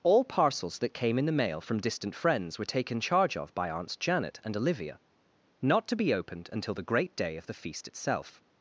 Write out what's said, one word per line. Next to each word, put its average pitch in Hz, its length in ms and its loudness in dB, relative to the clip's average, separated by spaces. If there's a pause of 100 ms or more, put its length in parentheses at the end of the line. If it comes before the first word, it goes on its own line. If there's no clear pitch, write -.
All 208 200 8
parcels 151 560 0
that 120 160 -2
came 120 240 2
in 143 80 2
the 160 40 2
mail 104 300 0
from 113 180 0
distant 101 360 -2
friends 104 440 0
were 104 60 -4
taken 123 380 -2
charge 185 340 2
of 73 180 -6
by 90 160 -2
Aunts 85 280 -6
Janet 160 460 -2
and 107 120 -4
Olivia, 107 440 -2 (600)
not 165 260 2
to 233 100 0
be 196 160 2
opened 85 400 -4
until 107 220 -2
the 98 80 -6
great 117 320 0
day 82 220 -2
of 82 100 -12
the 107 80 -10
feast - 320 -10
itself. - 560 -6 (180)